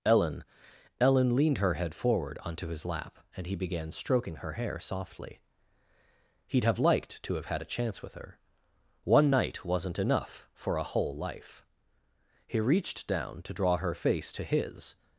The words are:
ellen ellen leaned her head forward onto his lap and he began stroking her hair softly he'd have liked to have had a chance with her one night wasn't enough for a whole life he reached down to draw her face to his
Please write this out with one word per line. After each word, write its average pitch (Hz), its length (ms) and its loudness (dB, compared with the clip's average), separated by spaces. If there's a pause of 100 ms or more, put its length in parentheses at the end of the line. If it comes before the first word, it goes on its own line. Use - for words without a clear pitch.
ellen 85 380 4 (560)
ellen 127 360 4
leaned 143 240 2
her 92 160 2
head 82 180 -2
forward 90 480 0
onto 82 260 -6
his 80 180 -6
lap 80 340 -6 (160)
and 87 120 -6
he 95 80 -2
began 82 360 -4
stroking 104 460 0
her 78 160 -6
hair 104 260 -4
softly - 640 -8 (1040)
he'd 123 160 2
have 104 160 2
liked 135 440 0
to 90 120 -2
have 80 100 -4
had 78 160 -4
a - 100 -10
chance 120 300 -4
with - 120 -12
her - 260 -14 (640)
one 139 280 6
night 107 340 2
wasn't 87 360 0
enough - 540 -2
for 90 220 -2
a 78 80 0
whole 78 320 -2
life - 480 -8 (840)
he 110 140 0
reached 143 480 0
down 76 360 -4
to - 100 -8
draw 90 240 2
her 85 160 0
face - 400 0
to 87 100 -6
his - 520 -4 (220)